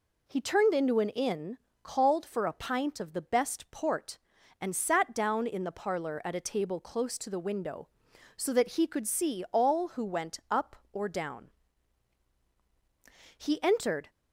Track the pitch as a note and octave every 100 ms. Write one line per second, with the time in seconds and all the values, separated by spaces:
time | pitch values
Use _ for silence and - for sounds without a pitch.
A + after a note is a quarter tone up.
0 | _ _ _ C4+ - G4 G#4+ D4 C4+ A3+
1 | G#3 A#3 C4 D#3+ D#3+ B3+ _ _ - -
2 | C4+ D#4+ - A#3+ F#3+ - - B3+ C#4+ -
3 | F3 E3 D#3 A#3 C#4+ - - - D#4 F#3
4 | - - _ _ _ _ F#3+ F#3 - E4+
5 | F#4+ A#3 G#3+ A3 A#3 F#3+ F3+ - G3+ F3+
6 | E3 D3+ F3 F3+ - G#3+ F#3+ F3 - A#3
7 | B3+ - - F#3+ F3+ G#3 F3 - - _
8 | _ - - - - B3 B3 - E4 D4
9 | G#3+ - E4 G3+ F3 A3+ B3+ D#4+ F4 -
10 | G#3+ F3 D#3+ - _ A#3 - - _ G3
11 | G3+ F3 D3+ B2 - _ _ _ _ _
12 | _ _ _ _ _ _ _ _ _ _
13 | - - - _ - D#4 E4 A4+ A3+ D3+
14 | - _ _